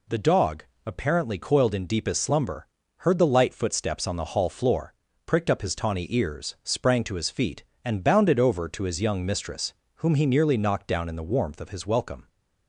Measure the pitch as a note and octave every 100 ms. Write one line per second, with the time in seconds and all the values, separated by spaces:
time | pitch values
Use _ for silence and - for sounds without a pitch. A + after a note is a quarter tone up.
0 | _ A2+ D3 F#3 G2 D#2 - _ - -
1 | C#3 E3+ B2 G2 - C#3+ A#2+ G2 F2 A2
2 | G2+ F2 - D3 A2 C#2+ - _ _ _
3 | E3 F3+ E3 B2+ B2+ - A2 - F#2 D2+
4 | - E2+ D#2+ G#2+ F2 - B2+ E2+ C2+ _
5 | _ _ - E3+ E3+ B2+ G2 - A2 F#2
6 | F2 A#2+ E2+ C#2+ - - - - B2+ B2
7 | A2 F2+ D#2+ - G#2+ - _ _ B2 G#2
8 | F#2 G3+ G3+ B2 B2+ F2 E2 - F#2+ E2+
9 | G#2+ G2 F2+ G2+ - C#2 - _ _ _
10 | E3 C#3+ D3+ C3 D#3 A#2+ G#2 G2+ - F2
11 | E2+ E2 E2 B2 E2 D2 E2+ F2+ G2 A#2
12 | - C2 - _ _ _